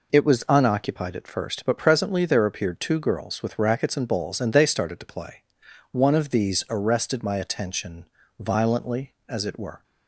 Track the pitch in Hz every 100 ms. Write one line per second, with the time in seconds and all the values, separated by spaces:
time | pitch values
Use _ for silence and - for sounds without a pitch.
0 | _ 147 147 123 - 143 127 104 - -
1 | 90 87 - - - - - 123 156 160
2 | 190 185 175 127 107 - 98 85 - 160
3 | 143 82 101 - 110 - 107 113 156 -
4 | 120 95 80 87 120 139 151 - 82 -
5 | - - 78 - _ _ - - _ 127
6 | 139 156 147 117 98 92 - 110 104 117
7 | - 120 107 101 92 - 92 - 90 85
8 | 85 _ _ - 98 104 113 120 - 120
9 | 139 _ - 110 101 - 95 - _ _